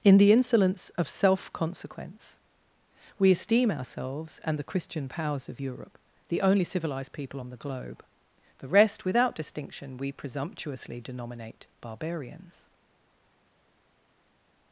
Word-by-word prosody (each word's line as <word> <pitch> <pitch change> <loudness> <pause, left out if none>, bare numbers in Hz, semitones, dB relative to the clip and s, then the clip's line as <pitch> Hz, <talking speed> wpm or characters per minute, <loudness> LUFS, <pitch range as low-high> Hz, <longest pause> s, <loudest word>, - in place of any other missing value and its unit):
In 195 -1 +11
the 200 +1 +9
insolence 215 -6 +4
of 175 -4 0
self 190 +2 +2
consequence, 165 +2 -7 0.8
we 190 -1 +7
esteem 225 +6 +4
ourselves 145 0 -6
and 155 -1 -1
the 145 - -5
Christian 155 -4 -4
powers 150 -2 -4
of - - -11
Europe, 135 -2 -8 0.3
the 170 - -1
only 195 -1 +5
civilized 145 -7 -4
people 140 -1 -8
on 125 -1 -9
the 125 - -12
globe; 130 +1 -9 0.5
the 135 - -12
rest 205 +3 +5
without 240 +6 +3
distinction, 140 -3 -7
we 135 +2 -4
presumptuously 140 - -7
denominate 120 -2 -10
barbarians. 160 +8 -9
155 Hz, 120 wpm, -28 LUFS, 135-190 Hz, 0.8 s, In